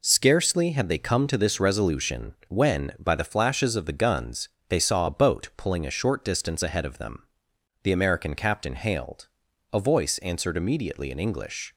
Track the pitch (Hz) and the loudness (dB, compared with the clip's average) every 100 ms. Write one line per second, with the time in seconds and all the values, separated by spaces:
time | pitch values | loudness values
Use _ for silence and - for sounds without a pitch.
0 | - - 131 165 - 180 170 143 92 82 | 2 6 6 6 4 0 0 0 0 -2
1 | - 120 139 117 104 - 98 98 95 69 | 2 2 2 2 2 4 2 4 2 2
2 | - 60 55 - _ 98 143 80 69 - | -2 -4 -8 -14 _ 2 2 2 -4 -4
3 | 85 78 82 107 120 135 131 113 76 73 | 0 0 0 2 2 2 0 0 -4 0
4 | 117 78 58 - - _ _ 87 - 90 | 2 2 -4 -10 -12 _ _ 0 2 2
5 | 85 - 139 - - - 98 90 71 - | 0 4 2 2 -8 -8 -4 -2 -4 -2
6 | 127 139 - 90 - 82 - 87 71 - | -2 -2 -2 -4 -4 -4 -2 -4 -6 -10
7 | 55 - _ _ _ _ _ _ 98 92 | -12 -14 _ _ _ _ _ _ 0 2
8 | 95 85 78 73 107 104 71 64 113 82 | 2 2 -2 -2 -2 -2 -6 -6 -4 -4
9 | 60 - - _ _ _ _ 107 107 156 | -6 -14 -20 _ _ _ _ -2 2 2
10 | 82 - 92 87 92 82 92 151 90 - | 0 -4 -4 -2 -2 -2 0 -2 -4 -6
11 | 69 67 104 76 50 - - | -6 -4 -4 -4 -8 -10 -12